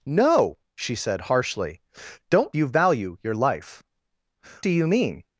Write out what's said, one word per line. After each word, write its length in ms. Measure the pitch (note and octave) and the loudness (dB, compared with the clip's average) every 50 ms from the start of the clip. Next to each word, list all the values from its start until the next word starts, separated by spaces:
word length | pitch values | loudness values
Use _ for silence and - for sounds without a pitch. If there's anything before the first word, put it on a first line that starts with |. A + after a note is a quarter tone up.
| _ | _
"No!" 520 | C3+ D3 F#3 B3+ D#4 E4+ D4+ A#2 E2 D2 _ _ _ _ | -2 0 2 4 4 4 4 2 0 -2 _ _ _ _
she 200 | - - - A#2+ | -12 -8 -8 -6
said 260 | - - G#2+ G2 F2+ | -6 -4 -4 -4 -4
harshly. 600 | - - C3 B2+ B2 - - A2 F#2 D2+ E2+ _ _ _ _ - - - - _ _ _ | -2 0 0 0 0 -2 -6 -6 -6 -6 -8 _ _ _ _ -20 -20 -20 -20 _ _ _
"Don't 280 | E3+ F#3+ C#4 - - | 2 2 2 2 0
you 120 | D3+ D#3 | -2 -2
value 500 | C3 A#2 D#3 F3 F#3 D#3+ A2+ G2 F#2 E2+ _ | 2 2 2 4 4 2 0 -2 -8 -10 _
your 140 | - A2+ A2 | -6 -4 -2
life." 480 | G#2+ B2+ C#3 G#2 D#2 - - - - _ _ _ _ _ _ _ _ _ _ _ _ _ - - - | 0 0 0 0 -2 -8 -18 -20 -20 _ _ _ _ _ _ _ _ _ _ _ _ _ -20 -20 -6
"Do 80 | - G3 | -2 0
you 160 | F3 E3+ D#3+ | 0 2 2
mean?" 380 | D#3+ F#3+ B3 A3+ A#2 D2 - - _ _ | 2 0 0 0 -2 -4 -10 -18 _ _